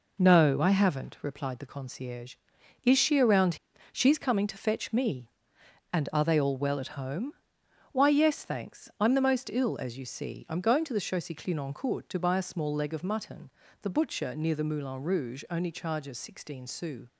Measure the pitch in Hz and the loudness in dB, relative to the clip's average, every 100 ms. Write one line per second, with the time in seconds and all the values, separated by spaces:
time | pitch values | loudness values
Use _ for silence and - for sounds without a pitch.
0 | _ - 185 175 151 135 170 196 196 135 | _ 4 8 8 8 4 2 4 2 0
1 | 127 - 147 - 135 123 131 143 131 - | -10 -8 -8 -6 -6 -6 -8 -8 -10 -8
2 | 127 120 123 - _ _ _ _ 247 262 | -8 -8 -12 -18 _ _ _ _ 4 4
3 | - 285 240 196 185 - _ _ - - | 4 4 6 6 4 0 _ _ -16 2
4 | 262 311 - 208 202 - - 220 - 226 | 4 4 2 0 0 -2 -2 -2 -2 0
5 | 262 131 117 _ _ _ - _ _ 165 | 0 -2 -10 _ _ _ -20 _ _ -2
6 | 143 156 151 156 139 135 139 143 131 - | 0 2 4 4 2 0 -2 -2 -6 -8
7 | 131 147 269 - _ _ _ _ _ 262 | -6 -4 -6 -10 _ _ _ _ _ 2
8 | 285 294 311 294 - 131 117 - - _ | 4 6 2 0 -6 -8 -8 -16 -20 _
9 | 220 262 262 262 - 247 247 135 127 120 | 2 4 2 0 -2 -2 -2 -2 -6 -6
10 | 127 - 131 113 117 160 196 277 330 226 | -10 -8 -8 -8 -6 -2 2 2 0 -4
11 | - 180 - 156 - 156 139 139 262 147 | -2 -4 -4 -8 -4 -4 -4 -4 -4 -4
12 | - 175 180 185 185 175 151 147 147 156 | -4 -2 0 0 -2 -4 -2 -2 -2 -4
13 | 180 214 - 120 143 _ - _ 202 185 | -4 -6 -6 -16 -16 _ -20 _ -2 -2
14 | 320 - 131 135 160 151 151 151 139 131 | -2 -4 -4 -2 -2 0 -2 -2 -4 -6
15 | 147 185 123 131 - 170 175 - 165 156 | -2 -2 -2 -8 -6 -4 -4 -4 -4 -4
16 | 139 120 - - - 135 127 - 170 120 | -6 -10 -12 -14 -12 -10 -10 -8 -8 -10
17 | 120 | -14